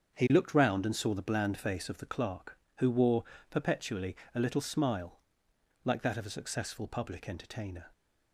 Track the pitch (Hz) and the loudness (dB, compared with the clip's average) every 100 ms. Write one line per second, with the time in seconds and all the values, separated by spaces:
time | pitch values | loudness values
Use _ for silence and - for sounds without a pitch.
0 | _ - 123 151 - 151 131 98 107 104 | _ 0 6 6 6 6 6 4 0 0
1 | 113 101 98 110 101 95 110 92 - 98 | 0 -2 0 0 0 0 -2 -4 -6 -10
2 | - - 113 92 - - _ - 127 120 | -6 -2 -2 -4 -12 -20 _ 0 2 6
3 | 123 117 - - - - - - - 101 | 4 4 0 -20 -4 -2 0 -2 -2 -4
4 | 95 - - 120 123 143 - - 139 101 | -4 -8 -6 -2 0 0 -2 0 0 -2
5 | 87 - _ _ _ _ _ _ 131 120 | -6 -14 _ _ _ _ _ _ -2 0
6 | 127 110 101 - - - 107 - 107 - | -2 -4 -6 -8 -6 -6 -6 -8 -6 -6
7 | 120 87 - 90 - - 101 87 - _ | -6 -8 -8 -10 -10 -10 -8 -10 -14 _
8 | _ _ _ | _ _ _